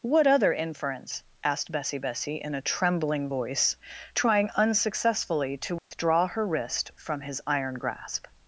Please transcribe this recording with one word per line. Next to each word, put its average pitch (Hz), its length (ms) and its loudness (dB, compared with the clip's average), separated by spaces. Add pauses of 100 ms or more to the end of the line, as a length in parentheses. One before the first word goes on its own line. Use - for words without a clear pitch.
"What 285 220 4
other 262 260 6
inference?" 143 680 -4 (220)
asked 143 280 -2
Bessie 143 280 -2
Bessie, 135 380 -4
in 151 180 -4
a 135 60 -4
trembling 151 680 0
voice, 131 480 -2 (400)
trying 208 400 4
unsuccessfully 208 1000 0
to - 180 -4
withdraw 170 520 2
her 214 200 -2
wrist 139 480 -2
from 147 240 -4
his 139 260 -8
iron 135 300 0
grasp. - 520 -6 (200)